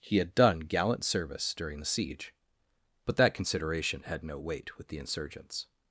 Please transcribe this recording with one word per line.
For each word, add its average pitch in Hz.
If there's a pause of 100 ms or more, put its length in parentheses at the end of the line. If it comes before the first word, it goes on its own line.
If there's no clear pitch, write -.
He -
had 90
done 101
gallant 87
service 76
during 76
the 78
siege; - (720)
but -
that 127
consideration 80
had 78
no 78
weight 78
with -
the 76
insurgents. - (240)